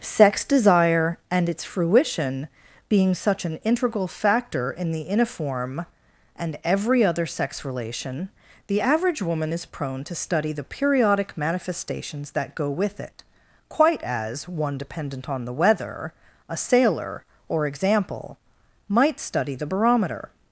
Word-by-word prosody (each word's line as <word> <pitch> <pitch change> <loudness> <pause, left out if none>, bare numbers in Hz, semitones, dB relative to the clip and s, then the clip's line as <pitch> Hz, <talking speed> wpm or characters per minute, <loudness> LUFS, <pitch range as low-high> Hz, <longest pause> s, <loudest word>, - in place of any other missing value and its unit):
Sex 205 -1 +6
desire 170 - +5
and 180 -1 +2
its 170 -1 -3
fruition 165 - +1 0.4
being 190 -3 +4
such 195 0 -1
an 160 -2 -4
integral 230 -3 +1
factor 205 - 0
in 170 -2 -4
the 160 -1 -4
iniform 160 - -2 0.5
and 160 -3 -4
every 215 +8 +3
other 170 -2 0
sex - - -4
relation, 130 +5 -6 0.4
the 205 +1 0
average 315 - +2
woman 165 -3 -2
is 170 0 -4
prone 135 -3 -6
to 175 - -8
study 155 -2 -2
the 145 -2 -7
periodic 225 - +2
manifestations 160 -3 -4
that 140 - -4
go 145 -2 -2
with 200 +7 -2
it - - -12 0.4
quite 315 0 +4
as 120 +5 -5
one 150 -5 -3
dependent 140 -2 -8
on 135 -4 -4
the 120 - -7
weather, 180 - +1 0.3
a - - -6
sailor, 245 - +2 0.3
or 155 -2 0
example, 190 +8 -1 0.5
might 245 +9 +3
study 140 - -3
the 150 - -6
barometer. 215 +3 +1
170 Hz, 135 wpm, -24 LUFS, 145-205 Hz, 0.5 s, Sex